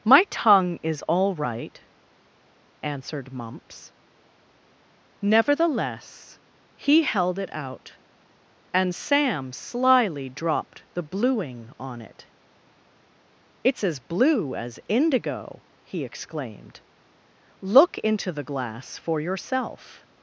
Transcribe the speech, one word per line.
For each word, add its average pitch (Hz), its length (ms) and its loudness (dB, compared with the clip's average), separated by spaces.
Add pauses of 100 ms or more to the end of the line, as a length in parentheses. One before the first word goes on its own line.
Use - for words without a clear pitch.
"My 285 280 8
tongue 185 500 4
is 156 220 -2
all 185 320 2
right," 131 440 -6 (1040)
answered 135 520 -6
Mumps. 117 580 -10 (1300)
Nevertheless, 220 1160 0 (340)
he 302 280 4
held 185 360 0
it 196 140 -6
out; - 460 -10 (760)
and 185 220 2
Sam 180 600 0
slyly 240 760 2
dropped 143 640 -2
the 180 80 -2
bluing 160 760 -2
on 123 240 -8
it. - 240 -18 (1400)
"It's 262 200 2
as 160 160 -2
blue 190 560 0
as 113 320 -6
indigo!" 214 800 -2 (160)
he 160 240 -6
exclaimed, 117 760 -10 (840)
"Look 226 340 6
into 214 340 -2
the 143 140 -6
glass 127 540 -6
for 160 240 -2
yourself." - 840 -6 (180)